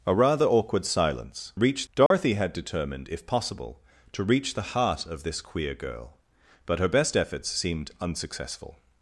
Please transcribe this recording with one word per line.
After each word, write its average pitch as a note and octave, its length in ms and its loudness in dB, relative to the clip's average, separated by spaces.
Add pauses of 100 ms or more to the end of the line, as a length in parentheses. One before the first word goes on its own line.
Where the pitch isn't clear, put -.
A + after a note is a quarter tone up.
A F#2+ 80 4
rather C#3 300 4
awkward G#2 400 4
silence C2+ 720 -2
reach. C3 400 2
Dorothy C#3+ 380 6
had G2+ 200 0
determined C#2 560 -6
if E2 160 -8
possible, C2+ 560 -4 (300)
to G2+ 120 -4
reach C3 300 2
the G#2+ 240 -6
heart G#2 300 0
of D#2+ 160 -10
this - 180 -6
queer D2 320 -4
girl, B1 440 -10 (500)
but F2 120 0
her F#2 80 2
best C3 300 2
efforts D#2 320 -2
seemed E2 400 -4 (100)
unsuccessful. - 840 -8 (200)